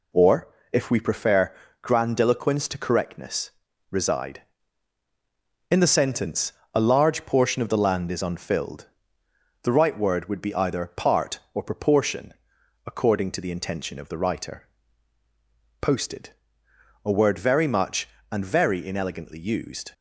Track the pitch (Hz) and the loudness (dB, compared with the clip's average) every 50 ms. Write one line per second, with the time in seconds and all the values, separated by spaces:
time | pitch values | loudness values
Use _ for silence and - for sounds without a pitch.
0 | _ _ - 90 90 92 117 170 - - _ _ _ _ - 117 - - 123 113 | _ _ 4 6 6 6 6 4 0 -12 _ _ _ _ -2 -2 0 2 -2 0
1 | - - 104 - - 113 101 95 92 - - - - _ _ _ - - 123 117 | 0 -2 -4 0 2 4 4 4 2 2 -4 -20 -20 _ _ _ -2 0 0 2
2 | 117 117 117 113 117 117 123 - - 147 139 143 - - - - - - 120 110 | 2 0 2 2 4 4 4 2 2 0 0 0 -4 -6 -8 -8 -2 2 2 2
3 | 85 - - - 67 69 - - - - _ _ _ _ _ _ _ _ 95 95 | 2 -2 -10 -16 -14 -8 -8 -8 -8 -10 _ _ _ _ _ _ _ _ -4 -2
4 | 87 - 80 65 65 69 65 - _ _ _ _ _ _ _ _ _ _ _ _ | 0 0 -2 -2 -4 -10 -12 -16 _ _ _ _ _ _ _ _ _ _ _ _
5 | _ _ _ _ _ _ _ _ _ _ _ _ _ _ 180 190 180 151 - 160 | _ _ _ _ _ _ _ _ _ _ _ _ _ _ 2 4 4 4 4 2
6 | 139 135 123 - 98 85 76 - - - _ _ _ _ - 110 110 113 127 135 | 2 0 0 -4 -6 -6 -4 -6 -6 -6 _ _ _ _ 0 2 4 4 6 6
7 | 151 160 147 - - - - 135 127 123 - 131 120 104 113 107 101 95 92 90 | 4 4 2 -2 -6 0 2 2 2 2 0 -4 -2 0 2 2 2 2 2 0
8 | 87 85 90 85 95 87 87 80 - - 101 82 71 - 76 76 - _ _ _ | -2 -4 -4 -4 -4 -4 -4 -6 -2 -2 -2 -2 -2 -4 -10 -16 -20 _ _ _
9 | _ _ _ _ _ _ _ _ _ _ _ _ - 120 120 147 160 160 - 104 | _ _ _ _ _ _ _ _ _ _ _ _ -2 2 2 4 2 2 0 -2
10 | 104 98 90 87 82 95 104 90 - 101 92 90 95 90 82 90 87 - _ - | 0 0 0 -2 -2 -6 -8 -6 -6 -4 -2 -2 -2 -2 -2 -6 -6 -8 _ -4
11 | - 143 113 85 - - - - _ _ _ 104 - - 87 _ - - 147 143 | 0 0 0 0 -2 -4 -10 -14 _ _ _ -8 -6 -6 -10 _ 2 4 4 4
12 | 123 - - 65 - - - _ _ _ _ _ _ _ _ _ _ - _ - | 2 0 -8 -8 -12 -16 -20 _ _ _ _ _ _ _ _ _ _ -14 _ 0
13 | - 120 107 101 98 92 - - 90 90 87 87 - - 85 80 - - - 67 | 2 2 2 2 0 -6 -6 -6 -6 -6 -6 -6 -6 -6 -8 -8 -8 -10 -12 -12
14 | 73 - 82 80 92 90 85 - - - - - _ _ _ _ _ _ _ _ | -10 -10 -6 -2 -2 -2 -2 -4 -8 -12 -14 -16 _ _ _ _ _ _ _ _
15 | _ _ _ _ _ _ _ _ _ _ _ _ _ _ _ _ - - 143 - | _ _ _ _ _ _ _ _ _ _ _ _ _ _ _ _ 0 0 0 0
16 | - - - - - - _ _ _ _ _ _ _ _ _ _ _ _ _ _ | -2 -8 -10 -12 -14 -20 _ _ _ _ _ _ _ _ _ _ _ _ _ _
17 | _ 104 101 98 110 104 98 - 90 127 131 151 165 147 117 98 92 - - - | _ -2 2 4 4 2 2 2 0 2 2 2 2 0 0 0 0 -2 -4 -8
18 | - _ _ _ _ _ 110 104 95 92 120 170 180 123 98 90 73 95 95 98 | -8 _ _ _ _ _ -6 -6 -4 0 0 0 2 2 0 -2 -4 -6 -4 -4
19 | 95 92 85 87 - - 78 82 82 104 113 85 - - - - - - _ _ | -4 -4 -6 -8 -12 -12 -14 -10 -6 -4 -4 -4 -4 -8 -12 -14 -14 -16 _ _